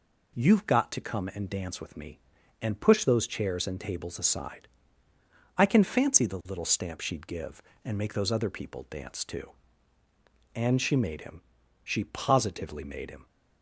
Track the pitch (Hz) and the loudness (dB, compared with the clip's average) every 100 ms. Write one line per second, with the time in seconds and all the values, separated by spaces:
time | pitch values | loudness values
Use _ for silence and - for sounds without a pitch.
0 | _ _ _ - 131 208 - 120 - - | _ _ _ 0 4 4 6 2 2 -6
1 | - 107 92 104 95 98 92 - 80 80 | -4 -4 -4 -6 -6 -4 -6 -8 -12 -12
2 | 73 - _ _ _ _ 113 101 - 107 | -14 -16 _ _ _ _ -4 2 6 6
3 | - 120 - - 98 90 95 92 - 87 | 6 2 2 -2 -2 -2 -4 -4 -4 -6
4 | 87 - 87 - 69 - - _ _ _ | -6 -2 -2 -2 -6 -12 -20 _ _ _
5 | _ _ _ _ _ - 196 226 190 - | _ _ _ _ _ 2 6 6 6 4
6 | 277 - 107 92 - 92 82 - 85 80 | 4 4 2 -2 -6 -6 -2 -2 -2 -6
7 | - 80 - 85 78 - _ _ 131 104 | -6 -6 -6 -8 -8 -12 _ _ -6 -4
8 | 107 - 98 110 107 - 73 64 - 76 | -2 -2 0 0 -2 -4 -10 -10 -10 -10
9 | 65 - - 69 - - _ _ _ _ | -10 -10 -8 -8 -10 -18 _ _ _ _
10 | _ _ _ _ _ 113 120 127 - 139 | _ _ _ _ _ -2 2 2 2 2
11 | 95 78 - 82 _ _ _ _ - - | 0 -4 -12 -16 _ _ _ _ -6 -4
12 | 101 - - 131 107 - 78 76 69 69 | -4 -6 2 4 2 -6 -10 -10 -10 -10
13 | 67 - - _ _ _ | -10 -12 -20 _ _ _